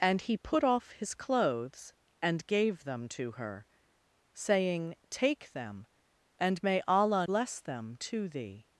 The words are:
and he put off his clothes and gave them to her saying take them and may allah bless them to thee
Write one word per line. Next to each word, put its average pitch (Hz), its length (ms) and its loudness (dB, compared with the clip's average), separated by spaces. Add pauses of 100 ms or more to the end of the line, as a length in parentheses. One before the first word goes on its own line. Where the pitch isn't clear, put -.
and 190 200 4
he 226 140 0
put - 280 2
off 247 280 2
his - 220 -8
clothes 131 800 0 (280)
and 165 260 0
gave 208 360 2
them 120 260 -6
to 120 240 -6
her 107 340 -8 (680)
saying 180 640 0 (140)
take - 440 -2
them 107 340 -10 (520)
and 185 240 2
may 190 240 2
allah 190 400 4
bless 208 360 -2
them 117 400 -8
to 214 280 -4
thee 117 400 -8 (120)